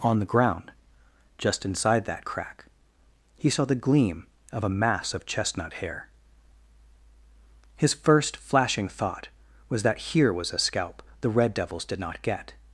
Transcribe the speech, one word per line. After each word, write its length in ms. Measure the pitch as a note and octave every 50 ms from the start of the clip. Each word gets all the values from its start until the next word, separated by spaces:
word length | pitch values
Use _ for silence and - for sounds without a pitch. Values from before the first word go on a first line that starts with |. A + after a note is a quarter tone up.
On 180 | - A#2 A2+ G#2+
the 60 | G2+
ground, 460 | - - A#2+ B2 A2+ E2+ F2 - - - _ _ _ _ _ _ _ _ _ _ _ _
just 260 | - - G#2+ - - -
inside 420 | G2 F#2 - - A2 A2+ A2+ G2+
that 220 | - E2 - -
crack 400 | - - - F2+ - - - - _ _ _ _ _ _ _ _ _ _ _ _ _ _ -
he 100 | - D3
saw 160 | - - C#3+
the 100 | B2+ C#3
gleam 520 | B2 - B2+ C#3 D3+ B2 F#2+ D#2+ E2 - _ _ _ _ -
of 140 | - A#2 G#2+
a 60 | G2
mass 440 | F#2+ G2 A2+ A#2 G#2+ F2+ - - -
of 120 | F2+ -
chestnut 500 | - - A2 G#2+ - - F#2+ E2 E2 -
hair. 340 | - F#2+ E2+ D2+ D2+ - - _ _ _ _ _ - _ _ - - _ _ _ _ - - - _ - - - - - - - - - - - - _ - _
His 180 | - D#3+ D3 -
first 440 | - - D#3+ D#3 D3+ C#3+ - -
flashing 500 | - - - - C3+ B2+ A#2+ - A2+ G2+
thought 400 | F#2 - - A2 F#2 F2+ - - - - _ - - - - - _
was 140 | C3+ A2+ G#2+
that 140 | A#2 G#2+
here 360 | - - - - E3 D3 A#2 F2+
was 200 | F2 E2+ - -
a 60 | -
scalp 440 | - - - G2 F2+ E2+ - - - - - -
the 80 | - A#2+
red 240 | G#2+ A#2+ A#2 A2+ G2
devils 320 | - F2 - F2+ E2 -
did 140 | - G2 F#2
not 220 | F#2 E2 - -
get. 320 | - A#2 G2+ - - - - - - -